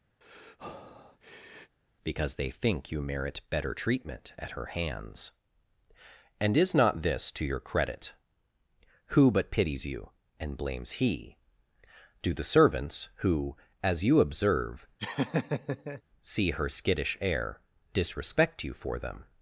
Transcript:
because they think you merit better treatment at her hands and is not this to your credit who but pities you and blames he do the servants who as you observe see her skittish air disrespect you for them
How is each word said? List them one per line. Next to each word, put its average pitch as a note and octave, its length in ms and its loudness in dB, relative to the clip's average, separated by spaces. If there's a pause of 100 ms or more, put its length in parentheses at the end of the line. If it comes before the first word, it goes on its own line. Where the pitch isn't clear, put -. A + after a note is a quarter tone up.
(2000)
because D2+ 320 -2
they C2+ 140 -2
think - 400 -2
you D2+ 120 -2
merit C#2 380 -4 (100)
better C#2+ 240 -2
treatment - 640 -4
at - 140 -10
her B1 160 -8
hands A1 680 -6 (1080)
and G#2 160 2
is F3+ 180 2
not A2 280 4
this D2+ 300 0
to - 120 -4
your C2+ 160 -2
credit - 540 -4 (920)
who C3+ 240 8
but F#2 180 0
pities D2+ 360 0
you A#1 240 -8 (280)
and C#2 200 -6
blames C2+ 340 -4
he - 460 -2 (840)
do E2+ 120 0
the C#2+ 100 -4
servants D#2 720 4
who D2 400 0 (260)
as F2+ 220 0
you C#3+ 160 6
observe D2 680 0 (1400)
see F#2 300 2
her C#2+ 180 -2
skittish - 500 0
air A#1+ 400 -2 (340)
disrespect - 720 0
you C2+ 100 -6
for B1 260 -6
them G#1+ 260 -8 (160)